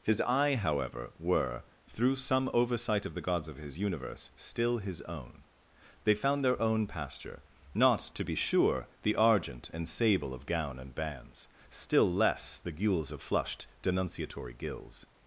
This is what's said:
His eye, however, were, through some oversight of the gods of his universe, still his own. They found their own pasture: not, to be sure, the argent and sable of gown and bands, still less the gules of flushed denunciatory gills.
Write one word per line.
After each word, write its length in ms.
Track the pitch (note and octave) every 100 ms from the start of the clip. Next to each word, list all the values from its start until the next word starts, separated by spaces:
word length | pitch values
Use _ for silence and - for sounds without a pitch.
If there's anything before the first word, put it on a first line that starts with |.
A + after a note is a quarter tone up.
His 160 | - G2+
eye, 340 | F#2 C3 D3
however, 560 | C3 F#2 D2 C2 A#1+ A#1 -
were, 440 | E2 E2+ C2 A#1 - _ -
through 280 | - B2
some 340 | C3+ - C3 C3
oversight 520 | A#2+ A#2+ A#2+ - G#2
of 80 | F#2
the 80 | D#2+
gods 260 | E2 F2 D#2
of 100 | C#2
his 200 | D2+ C#2+
universe, 540 | G2+ D#2+ B1 A1+ -
still 440 | - - - A#2 A#2+
his 220 | G2 E2
own. 420 | - E2 B1 - - _ _ _ - -
They 120 | -
found 280 | G#2+ C#3 C#3+
their 160 | C3 -
own 280 | A2+ A2 G#2+
pasture: 560 | E2+ C#2 - - G1+ - - -
not, 260 | G#2 B2+ A2+ -
to 80 | -
be 120 | F2
sure, 520 | D#2 - F#3 A2+ C2+ A#1 -
the 120 | G#2
argent 540 | - A2+ G#2 - B1 -
and 160 | E2+ E2
sable 460 | - A2+ F#2+ C#2
of 120 | B1+
gown 340 | C2+ E2+ D2 C2
and 160 | C2+
bands, 520 | C#2+ D#2 C2+ A1+ - - - -
still 420 | - - D3+ G2+
less 480 | F2+ G#2+ - - -
the 120 | F2
gules 400 | D#2 G#2 F2 D2
of 100 | D2
flushed 480 | - F#2 - - - -
denunciatory 720 | F#2+ F#2 F#2 - D2+ - B1
gills. 520 | A#1+ D#2 B1 A1+ - - _